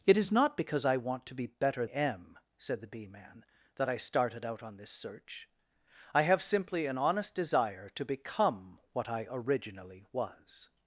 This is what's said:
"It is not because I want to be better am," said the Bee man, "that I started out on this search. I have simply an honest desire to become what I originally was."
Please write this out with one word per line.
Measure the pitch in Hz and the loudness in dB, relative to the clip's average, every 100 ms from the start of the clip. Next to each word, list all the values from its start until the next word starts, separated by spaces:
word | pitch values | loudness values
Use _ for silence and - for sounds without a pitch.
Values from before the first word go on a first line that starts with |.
| - | 6
"It | 196 | 6
is | 196 | 6
not | 220 285 - | 4 4 2
because | - 147 | -2 2
I | 135 131 | 2 2
want | 120 127 - | 0 -4 -6
to | |
be | 131 120 | -6 -8
better | _ 139 131 117 | _ -2 0 -4
am," | 139 147 98 85 - _ _ | 0 -2 -2 -14 -20 _ _
said | - 117 | -4 -4
the | 107 | -6
Bee | 117 101 | -12 -14
man, | 101 98 - _ _ _ | -16 -18 -20 _ _ _
"that | - 127 | -4 -2
I | 123 | 0
started | - 139 123 117 | 0 2 0 -2
out | 113 113 | -8 -8
on | 110 101 | -10 -10
this | 104 | -2
search. | - 107 107 - - - _ _ _ _ - - | -2 -2 -8 -12 -12 -14 _ _ _ _ -20 0
I | 147 | 2
have | 156 185 | 4 4
simply | - 208 180 175 | 4 2 0 -2
an | 147 131 | -2 0
honest | 143 196 196 | 0 0 -2
desire | - 165 143 110 95 98 | -2 2 2 2 -4 -12
to | - | -8
become | 135 135 - - 202 104 95 - _ | -6 -6 -6 2 2 2 -12 -20 _
what | 123 117 | -6 -4
I | 113 104 | -6 -6
originally | 127 117 135 110 95 92 95 104 | -6 0 0 0 -12 -16 -18 -8
was." | 131 101 - - - - _ | -6 -6 -8 -16 -14 -14 _